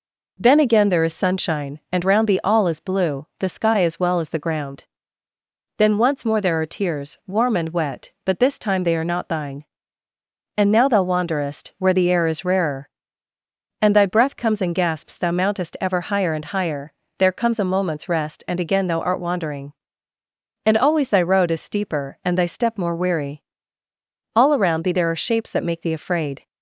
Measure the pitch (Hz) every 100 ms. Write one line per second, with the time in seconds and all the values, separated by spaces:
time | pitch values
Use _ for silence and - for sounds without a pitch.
0 | _ _ _ _ 202 294 247 220 208 175
1 | 165 - 185 185 - 151 143 147 _ 180
2 | 180 208 214 190 - 220 185 160 - 190
3 | 170 139 - _ 190 - 220 220 175 -
4 | 180 180 160 160 165 156 143 139 _ _
5 | _ _ _ _ _ _ _ - 214 208
6 | 240 285 220 220 185 165 156 - 190 147
7 | 143 - - 202 247 202 160 170 151 127
8 | - _ - 185 262 - 220 190 175 165
9 | 165 175 - 160 143 139 - _ _ _
10 | _ _ _ _ _ - 202 214 269 220
11 | 185 180 175 151 143 143 - _ 185 180
12 | 175 175 165 160 180 190 160 135 139 _
13 | _ _ _ _ _ _ _ _ 214 208
14 | 196 220 269 - 233 214 175 170 175 156
15 | - - 175 175 190 196 175 - 185 180
16 | - 202 180 156 156 196 175 143 151 _
17 | _ _ 185 - 233 226 185 190 190 151
18 | - 165 151 - - 175 165 196 185 165
19 | - 185 175 175 156 143 143 _ _ _
20 | _ _ _ _ _ _ 214 220 294 311
21 | 269 190 170 190 175 165 - 202 208 147
22 | 139 - 180 175 175 - 233 214 175 170
23 | 180 165 139 147 _ _ _ _ _ _
24 | _ _ _ 220 277 277 185 160 170 175
25 | 165 165 - 226 - 165 165 170 170 160
26 | - 175 147 135 _ _